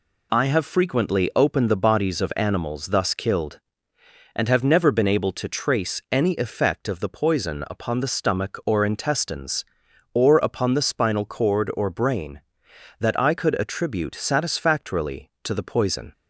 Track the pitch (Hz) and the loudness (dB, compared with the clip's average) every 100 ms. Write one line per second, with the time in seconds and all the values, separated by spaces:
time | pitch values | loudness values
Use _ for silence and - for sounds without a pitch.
0 | _ _ _ 113 135 156 151 185 180 123 | _ _ _ 0 2 2 2 0 2 0
1 | 107 98 92 - 143 143 117 101 110 107 | 2 2 2 4 4 4 2 4 4 2
2 | 98 87 95 - 104 98 78 76 82 98 | 0 -2 0 0 2 0 -2 -6 0 0
3 | 92 - 117 95 76 - _ _ _ _ | 0 -4 0 0 -2 -10 _ _ _ _
4 | _ - _ - 113 127 135 165 160 113 | _ -20 _ -4 0 2 4 4 4 4
5 | 101 101 95 - 95 - - 123 90 - | 2 2 0 -4 -8 -4 -2 -2 -2 -10
6 | _ 135 175 - 120 - 120 - - 90 | _ 0 0 0 -6 -2 -2 -2 -6 -4
7 | 101 - 156 156 87 73 - - - 120 | -6 -2 0 0 -2 -6 -8 -10 -4 -4
8 | 131 - - 92 95 - - 107 104 107 | -2 -2 -2 0 -4 -4 0 2 2 0
9 | 147 147 - 71 67 - - _ _ _ | -2 -4 -4 -8 -8 -10 -10 _ _ _
10 | _ 120 131 156 120 - 127 131 - - | _ 2 6 6 2 -2 0 0 -2 0
11 | 113 104 104 - 110 101 107 - 101 87 | 0 0 -4 0 2 2 0 -2 -4 0
12 | 127 117 73 71 _ _ _ - - _ | -2 -2 -6 -12 _ _ _ -20 -20 _
13 | 113 - 131 170 165 135 - - 170 98 | -2 2 0 2 0 0 -4 -4 -4 -2
14 | 76 - - 139 165 - 165 156 - 90 | -6 -6 -2 -2 -2 -2 0 0 -2 -4
15 | 76 69 - _ - 101 - 120 101 - | -4 -6 -14 _ -6 -6 -2 0 0 -2
16 | 58 _ | -10 _